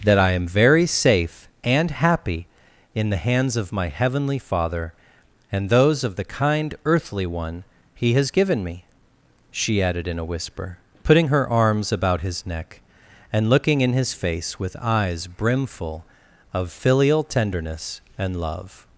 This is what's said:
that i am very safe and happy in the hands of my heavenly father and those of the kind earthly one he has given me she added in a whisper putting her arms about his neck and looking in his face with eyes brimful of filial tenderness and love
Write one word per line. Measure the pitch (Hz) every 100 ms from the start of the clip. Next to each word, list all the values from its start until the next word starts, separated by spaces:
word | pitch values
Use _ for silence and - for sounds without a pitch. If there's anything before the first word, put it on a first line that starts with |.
that | 107 101
i | 92
am | 90 87
very | 95 120 160 175
safe | - 139 98 82 - - _
and | 120 135 170
happy | 143 160 170 - 82 85 _ _ _ _
in | 113 107
the | 95
hands | 113 123 135
of | 117 92
my | 101 87
heavenly | 71 127 135 139 139
father | - 90 85 85 80 _ _ _ _ _ _
and | 98 98
those | 120 143 156
of | 117 92
the |
kind | 98 - 143 151 156 -
earthly | 147 165 - 101 90
one | 85 82 85 - _ _
he | - 120
has | 123 139
given | - 190 135
me | 87 87 _ _ _ _ _ _ _
she | - - 104
added | 92 87 85
in | 82
a |
whisper | 80 85 - - 87 87 _ _
putting | - 156 156
her | 143 -
arms | 117 110 107 104
about | 98 95 90
his | 92 87 -
neck | 82 78 - _ _ _ - -
and | 110 110
looking | 135 - 143
in | 127
his | 123 127
face | - 92 82 - -
with | 95 -
eyes | 117 113 95 85 87
brimful | 87 110 131 131 - 82 78 - _ _ _ _
of | 95 90
filial | - 131 131 139 156
tenderness | 147 127 104 90 80 78 - - _ -
and | 95 90
love | 80 85 95 - _